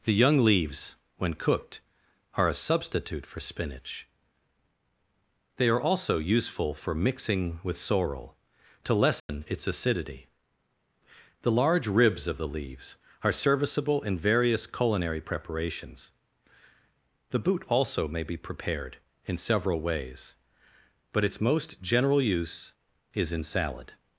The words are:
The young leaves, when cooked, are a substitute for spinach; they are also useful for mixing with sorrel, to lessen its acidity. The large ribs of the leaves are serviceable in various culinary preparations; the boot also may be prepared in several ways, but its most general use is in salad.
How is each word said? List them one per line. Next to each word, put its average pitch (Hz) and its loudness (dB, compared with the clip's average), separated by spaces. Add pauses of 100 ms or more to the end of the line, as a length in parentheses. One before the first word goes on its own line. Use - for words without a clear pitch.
The 113 2
young 135 6
leaves, 90 2 (240)
when 87 0
cooked, - -2 (540)
are 90 4
a 80 0
substitute - -2
for - -12
spinach; - -8 (1500)
they 123 4
are 117 4
also 156 2
useful 82 0
for 80 -4
mixing 92 0
with 90 -2
sorrel, 76 -2 (480)
to 120 2
lessen 104 0
its - -4
acidity. 82 -2 (1120)
The 120 2
large 135 2
ribs 101 4
of 71 -2
the 78 -4
leaves 71 -8 (280)
are 104 2
serviceable 139 0
in 98 -2
various 113 2
culinary 90 0
preparations; 80 -6 (1200)
the 123 0
boot 175 -2
also 120 0
may 80 -4
be 82 -6
prepared 76 -6 (260)
in 92 -2
several 90 0
ways, 73 -4 (800)
but 104 2
its - -2
most 139 0
general 131 4
use 87 -2 (420)
is 85 0
in 80 -2
salad. 71 -4 (240)